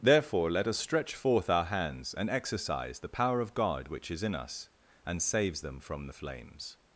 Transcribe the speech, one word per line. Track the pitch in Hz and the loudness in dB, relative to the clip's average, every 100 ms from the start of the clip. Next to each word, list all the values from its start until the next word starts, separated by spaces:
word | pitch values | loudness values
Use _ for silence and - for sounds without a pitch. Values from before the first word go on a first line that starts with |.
Therefore | 113 151 143 98 82 | 8 8 6 2 2
let | 87 110 | 2 0
us | 107 | -2
stretch | - 160 - | 0 -2 -2
forth | - 135 117 - | 0 4 4 4
our | 87 | 2
hands, | 85 98 80 65 - | 2 0 -2 -4 -8
and | - 107 | -4 -2
exercise | 123 - 107 - 69 62 - | -2 -2 -4 -2 -4 -4 -8
the | - | -10
power | - 123 123 | -2 0 0
of | 107 | -2
God | - 104 69 65 | 0 0 0 -4
which | 76 - | -8 -6
is | 85 | -4
in | 107 | -2
us, | 78 60 - - _ _ _ - | -4 -6 -12 -14 _ _ _ -6
and | 87 | -2
saves | - 110 98 80 | 0 2 0 -2
them | 73 67 | -8 -10
from | - 71 69 | -8 -8 -8
the | |
flames. | - 73 64 58 - - - _ | -8 -10 -10 -14 -14 -14 -16 _